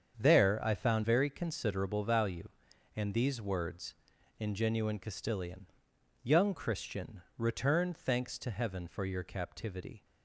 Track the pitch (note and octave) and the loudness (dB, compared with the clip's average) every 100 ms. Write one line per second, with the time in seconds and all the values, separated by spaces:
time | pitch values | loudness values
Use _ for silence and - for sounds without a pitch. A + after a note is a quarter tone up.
0 | _ A2+ A#2+ D#3+ G2 G#2+ A2 G#2 B2+ A2 | _ 2 6 8 6 4 0 2 2 2
1 | G#2+ A#2+ C#3+ - E3+ - A2 F#2 F#2+ G#2 | 4 2 2 -2 -6 -2 -2 0 0 0
2 | G#2 A#2 G#2 F2 - _ _ - _ - | 2 2 2 -2 -10 _ _ -20 _ -4
3 | G#2 G#2 C3 B2 G2 F#2+ E2 F2 - - | -2 2 0 -2 -2 0 -2 -6 -14 -16
4 | _ _ _ _ G#2+ G2+ A2 A2+ G#2+ G#2 | _ _ _ _ -4 0 0 2 0 -2
5 | - - - G#2 F2 F#2 F#2+ _ _ _ | -6 -6 -4 -2 -4 -8 -16 _ _ _
6 | _ _ A#2 D#3 G#3 F#3 - G#2 - G2+ | _ _ 4 4 4 -2 -2 -2 -4 -8
7 | F2 G2+ - - A2+ - C3+ D#3+ F3+ E3 | -8 -12 -16 -2 -2 0 0 2 0 -4
8 | - B2 B2+ - B2 F#2+ A2+ F#2 F2 - | -2 -2 -2 -6 -6 -4 -4 -4 -6 -4
9 | F#2+ F#2 F2+ G2 F2 - G#2+ F#2 F#2 G#2 | -2 -2 -4 -6 -6 -6 -6 -6 -10 -14
10 | _ _ | _ _